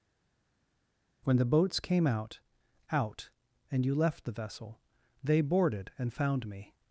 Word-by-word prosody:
When 130 -1 +4
the 125 - +3
boats 160 +8 +4
came 180 -3 +2
out 110 -5 -2 0.5
out, - - -2 0.4
and 130 -1 +1
you 135 - +2
left 160 +1 0
the 120 - -4
vessel, 110 0 -10 0.4
they 155 +3 +4
boarded 155 - +1
and 120 -2 -3
found 135 -4 -1
me. 100 0 -13
130 Hz, 140 wpm, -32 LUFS, 110-155 Hz, 0.5 s, When